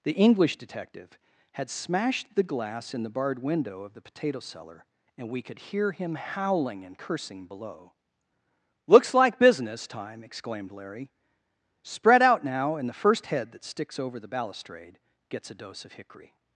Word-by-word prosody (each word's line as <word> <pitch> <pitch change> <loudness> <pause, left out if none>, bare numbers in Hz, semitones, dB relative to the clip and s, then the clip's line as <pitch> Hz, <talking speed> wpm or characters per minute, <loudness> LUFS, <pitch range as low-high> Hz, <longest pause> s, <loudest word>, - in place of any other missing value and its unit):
The 150 - -2
English 195 - +5
detective - - -15 0.4
had - - -8
smashed 220 +5 -3
the 200 - +3
glass 115 - -8
in 120 -4 -6
the 115 - -7
barred 135 +3 -4
window 135 - -4
of 100 0 -17
the - - -20
potato 145 -4 -8
cellar 80 -6 -16 0.3
and 115 - -11
we 125 +1 -6
could - - -16
hear 205 0 -3
him 175 -3 -7
howling 160 - -4
and 95 +1 -19
cursing 100 - -9
below. 95 +2 -16 0.9
"Looks 255 - +9
like 255 -4 +5
business 125 - +4
time!" 110 +3 -13
exclaimed 110 -3 -11
Larry. 100 +7 -14 0.7
"Spread 240 +3 +5
out 250 -3 +6
now 135 +3 -2
and 130 -6 -5
the - - -13
first 210 +2 +2
head 115 -8 -4
that - - -22
sticks 155 -2 -9
over 130 -3 -7
the 110 - -18
balustrade 95 -8 -10 0.3
gets - - -10
a - - -16
dose - - -15
of - - -21
hickory." - - -22
130 Hz, 170 wpm, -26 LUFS, -, 0.9 s, Looks